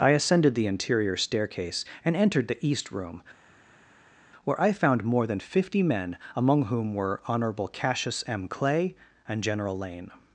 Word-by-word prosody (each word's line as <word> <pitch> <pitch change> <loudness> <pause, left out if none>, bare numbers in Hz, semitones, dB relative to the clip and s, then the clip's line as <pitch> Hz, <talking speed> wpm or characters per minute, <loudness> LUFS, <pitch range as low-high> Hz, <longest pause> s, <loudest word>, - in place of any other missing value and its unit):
I 135 - +8
ascended 150 -2 +5
the 115 -2 +1
interior 100 0 0
staircase 105 -6 -2 0.2
and 165 +1 +2
entered 185 - +3
the 120 - -2
East 145 -1 -1
room, 90 -3 -8 1.2
where - - -1
I 200 +4 +5
found 140 - +3
more 120 +1 +2
than 105 -4 -3
fifty 190 - +1
men, 95 - 0 0.2
among 135 +3 +4
whom 115 -3 -2
were 100 -1 -3
Honorable 115 -5 -2
Cassius 125 -1 -2
M. 105 -6 -4
Clay 160 - 0 0.3
and 110 0 -4
General 100 -3 -2
Lane. 95 0 -10
115 Hz, 155 wpm, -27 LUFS, 100-145 Hz, 1.2 s, I